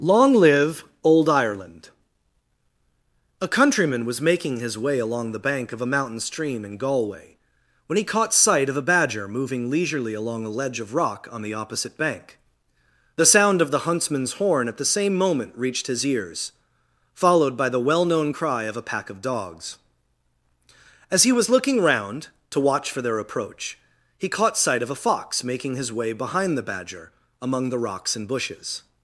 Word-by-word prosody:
Long 235 Hz, -, +6 dB
live 155 Hz, -, +5 dB, 0.2 s
Old 160 Hz, 0 st, +6 dB
Ireland! 100 Hz, -, -1 dB, 1.5 s
A -, -, -3 dB
countryman 190 Hz, -, +3 dB
was 120 Hz, +1 st, -4 dB
making 160 Hz, -4 st, 0 dB
his 115 Hz, -2 st, -5 dB
way 140 Hz, +5 st, -2 dB
along 120 Hz, -1 st, -4 dB
the 110 Hz, +2 st, -10 dB
bank 135 Hz, -3 st, -2 dB
of 120 Hz, -, -10 dB
a 125 Hz, 0 st, -4 dB
mountain 135 Hz, -5 st, -2 dB
stream 120 Hz, 0 st, -5 dB
in 100 Hz, 0 st, -13 dB
Galway, 130 Hz, -6 st, -4 dB, 0.5 s
when -, -, -3 dB
he 205 Hz, -1 st, -1 dB
caught 225 Hz, +1 st, +1 dB
sight 145 Hz, -12 st, +6 dB
of 135 Hz, -, -3 dB
a 145 Hz, -, -2 dB
badger 130 Hz, -, +2 dB
moving 125 Hz, +2 st, -5 dB
leisurely 145 Hz, -7 st, -2 dB
along 110 Hz, +1 st, -6 dB
a 110 Hz, -1 st, -8 dB
ledge 130 Hz, -2 st, -4 dB
of 115 Hz, +3 st, -10 dB
rock 170 Hz, -, -2 dB
on 115 Hz, -2 st, -10 dB
the 105 Hz, +1 st, -7 dB
opposite 110 Hz, -1 st, -6 dB
bank. -, -, -5 dB, 0.8 s
The 165 Hz, 0 st, +5 dB
sound 200 Hz, 0 st, +8 dB
of 165 Hz, -, +2 dB
the 145 Hz, 0 st, -1 dB
huntsman's 155 Hz, -7 st, -1 dB
horn 195 Hz, -11 st, 0 dB
at 115 Hz, -, -8 dB
the 140 Hz, -, -5 dB
same 200 Hz, +6 st, +2 dB
moment 185 Hz, -1 st, -1 dB
reached 125 Hz, +1 st, -3 dB
his 125 Hz, -2 st, -2 dB
ears, 110 Hz, -, -4 dB, 0.6 s
followed 170 Hz, -7 st, +3 dB
by 130 Hz, 0 st, 0 dB
the 125 Hz, -1 st, -2 dB
well 160 Hz, +4 st, +3 dB
known 160 Hz, -3 st, 0 dB
cry 145 Hz, -8 st, -3 dB
of 110 Hz, +2 st, -7 dB
a -, -, -10 dB
pack 105 Hz, -2 st, -6 dB
of 100 Hz, -1 st, -14 dB
dogs. 95 Hz, -10 st, -7 dB, 1.3 s
As 190 Hz, +2 st, +8 dB
he 255 Hz, +1 st, +5 dB
was 230 Hz, -2 st, +2 dB
looking 260 Hz, -1 st, +3 dB
round, 115 Hz, +8 st, 0 dB, 0.2 s
to 145 Hz, -, 0 dB
watch 140 Hz, 0 st, +1 dB
for 130 Hz, -, -6 dB
their 115 Hz, -3 st, -2 dB
approach, -, -, -8 dB, 0.4 s
he -, -, -5 dB
caught -, -, +1 dB
sight -, -, +3 dB
of -, -, -5 dB
a -, -, -5 dB
fox -, -, -2 dB
making 125 Hz, +1 st, -5 dB
his 130 Hz, -3 st, -5 dB
way 115 Hz, 0 st, -4 dB
behind 180 Hz, -, -2 dB
the -, -, -5 dB
badger, -, -, -10 dB, 0.3 s
among 130 Hz, 0 st, -3 dB
the 125 Hz, -1 st, -3 dB
rocks 95 Hz, -2 st, -3 dB
and 110 Hz, +1 st, -10 dB
bushes. 130 Hz, -2 st, -6 dB
135 Hz, 180 wpm, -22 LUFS, 115-165 Hz, 1.5 s, sound